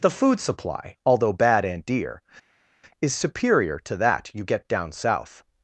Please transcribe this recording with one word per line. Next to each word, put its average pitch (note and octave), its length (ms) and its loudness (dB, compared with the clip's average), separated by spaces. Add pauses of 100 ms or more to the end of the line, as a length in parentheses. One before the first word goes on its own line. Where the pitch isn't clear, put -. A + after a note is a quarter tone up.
The F#3+ 80 2
food C4 300 2
supply, - 640 -8
although A#2 260 4
bad G#2+ 320 4
and F2+ 220 -6
dear, G2 380 -4 (760)
is C#3+ 140 -2
superior D3 640 0
to - 180 -8
that G#2+ 380 0
you G#2 100 -8
get G#2+ 240 -4
down F2 240 -2
south. - 500 -4 (200)